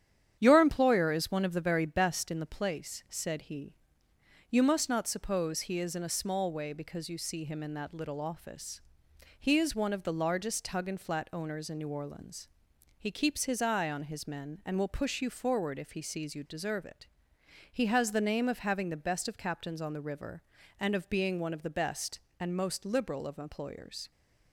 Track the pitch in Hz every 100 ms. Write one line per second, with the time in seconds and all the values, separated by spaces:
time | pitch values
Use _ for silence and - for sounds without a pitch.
0 | _ _ _ _ 226 311 311 - 262 220
1 | 160 156 - 190 190 175 170 165 160 185
2 | 185 - - 165 156 - 202 147 - -
3 | - - 180 156 - 147 139 - _ _
4 | _ _ _ - _ 240 262 311 - 233
5 | - 208 - 190 160 160 - 175 175 175
6 | 170 - 196 190 185 156 151 151 156 175
7 | 160 170 - 165 151 151 151 151 147 160
8 | 156 143 156 165 - - - - - -
9 | _ - - - 262 302 320 220 208 202
10 | 175 165 160 180 214 - - 190 185 190
11 | - 160 - 175 156 156 151 156 151 143
12 | 143 - - - - _ _ _ - _
13 | 214 - 294 - - 240 233 214 160 143
14 | 143 151 - 143 143 160 - 190 196 -
15 | 277 - 247 - 247 247 160 139 151 160
16 | 151 165 151 147 151 160 202 208 - -
17 | - _ _ _ _ - - - 226 247
18 | 226 214 208 220 247 233 208 196 180 156
19 | 175 180 - - 190 165 175 160 156 151
20 | 147 143 - 170 _ - - - 202 202
21 | - 196 190 180 165 160 160 165 156 -
22 | - - _ _ 175 180 185 - 196 254
23 | 214 139 147 147 151 - 143 - - -
24 | - _ _ _ _